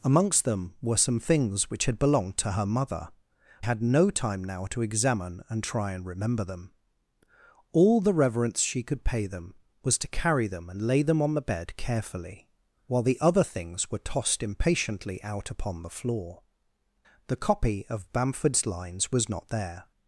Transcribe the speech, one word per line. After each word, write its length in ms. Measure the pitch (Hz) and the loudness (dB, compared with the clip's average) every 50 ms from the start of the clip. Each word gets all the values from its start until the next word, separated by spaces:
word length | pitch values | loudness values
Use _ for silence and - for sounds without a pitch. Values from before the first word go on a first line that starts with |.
| - | 4
Amongst 420 | 135 135 165 196 202 - - - | 6 6 6 6 4 2 2 2
them 300 | 127 110 95 90 87 - - | 2 -2 -2 -4 -8 -10 -6
were 160 | - 117 117 | -2 0 2
some 220 | 104 - - 120 113 | 2 2 2 0 -2
things 500 | - - 165 151 131 104 98 98 - - | 2 2 2 4 4 0 0 -2 -2 -4
which 160 | - - - | -2 -2 -2
had 140 | - 113 - | -2 0 2
belonged 380 | - 143 147 127 90 92 - | 2 4 4 2 0 -2 -4
to 160 | - - 107 87 | -4 -2 -2 -2
her 120 | 101 101 | -2 -2
mother, 440 | 101 107 123 139 - - 82 - - - _ _ _ _ _ _ _ - _ | 0 0 -2 -2 -2 -4 -8 -8 -12 -16 _ _ _ _ _ _ _ -18 _
had 220 | - 120 120 107 | -4 -2 -2 0
no 280 | 113 117 127 151 180 202 | 2 2 4 6 4 4
time 340 | - - - 110 101 95 92 | 2 -2 -2 -2 -2 -4 -4
now 220 | 95 95 90 95 | -6 -6 -6 -6
to 160 | 98 - 120 | -6 -4 -4
examine 600 | 117 107 107 107 107 135 123 101 90 90 87 - - _ | -2 -2 0 2 2 2 2 0 -2 -6 -8 -12 -10 _
and 160 | 110 113 104 | -6 -6 -4
try 280 | - - 117 101 98 | -2 -2 -2 -2 -2
and 120 | 95 92 90 | -4 -6 -8
remember 400 | 92 87 95 107 117 120 110 101 | -8 -6 -4 -2 0 0 -2 -2
them. 300 | 90 95 87 87 90 _ _ _ _ _ _ _ _ _ _ _ _ _ _ - - _ _ _ _ | -4 -8 -12 -12 -18 _ _ _ _ _ _ _ _ _ _ _ _ _ _ -20 -20 _ _ _ _
All 300 | - 160 180 214 233 233 | 4 6 8 8 6 6
the 120 | 185 208 190 | 4 4 4
reverence 460 | 160 139 127 110 120 120 113 98 - | 6 4 4 4 2 0 0 0 -2
she 220 | - - - 131 | -4 -2 -2 -4
could 220 | 117 - 147 131 - | -4 -4 -6 0 0
pay 220 | - - 113 104 | 0 2 2 -2
them 280 | 95 95 90 85 90 - - _ _ _ _ | -2 -6 -10 -12 -14 -18 -20 _ _ _ _
was 140 | - 131 - - | 0 0 0 0
to 100 | - - | -2 -2
carry 400 | - - - 170 156 135 113 101 | -2 0 2 4 2 2 2 0
them 200 | 95 85 87 87 | -2 -6 -10 -10
and 140 | 92 98 | -6 -2
lay 200 | 107 117 131 143 | 0 2 4 4
them 200 | 151 151 165 156 | 4 4 4 4
on 120 | 147 147 151 | 4 2 0
the 80 | 151 | 0
bed 340 | 131 - 117 85 85 - - | 0 -2 -4 -4 -4 -8 -6
carefully, 760 | - - - 120 113 104 - - 92 85 87 104 - _ _ _ _ _ _ _ _ _ - | -4 -2 0 0 -2 -2 -4 -8 -10 -10 -10 -14 -16 _ _ _ _ _ _ _ _ _ -2
while 140 | 123 123 | -2 2
the 160 | 110 127 127 - | 2 2 2 4
other 220 | 151 170 175 196 180 | 4 4 4 4 2
things 460 | - - 104 85 85 87 90 - - | 2 -2 -8 -8 -8 -6 -6 -4 -4
were 80 | - 104 | -4 -6
tossed 440 | _ - - 135 - - - - | _ -4 -4 -2 -2 -2 -4 -2
impatiently 800 | 123 107 101 - - 165 175 - - - 107 95 - 101 95 - | -4 -6 -2 2 2 2 2 2 0 -4 -6 -6 -6 -10 -10 -8
out 280 | - 104 104 101 92 - | -8 -6 -6 -6 -6 -8
upon 320 | - - - 104 90 82 | -6 -4 -4 -4 -4 -6
the 80 | 82 87 | -10 -12
floor. 520 | - - - 123 117 110 90 85 87 - _ _ _ _ _ _ _ _ _ _ _ _ _ _ _ _ _ - | -12 -6 -4 -2 -2 -2 -4 -8 -14 -16 _ _ _ _ _ _ _ _ _ _ _ _ _ _ _ _ _ -6
The 80 | 123 | -6
copy 500 | - - - 208 - - 120 104 98 - - | -2 2 0 2 2 2 0 0 -2 -6 -8
of 240 | 113 107 92 _ | -8 -8 -8 _
Bamford's 540 | - 123 127 135 131 - - 151 127 - - | -2 0 0 0 -2 0 0 2 2 2 0
lines 460 | 113 90 87 90 90 90 92 - - | -2 -4 -4 -8 -10 -6 -6 -4 0
was 180 | - 123 110 - | 0 0 0 0
not 180 | 104 82 - _ | -4 -8 -6 _
there. 400 | - 110 101 87 87 90 - _ _ _ _ | -4 -4 -4 -6 -10 -14 -18 _ _ _ _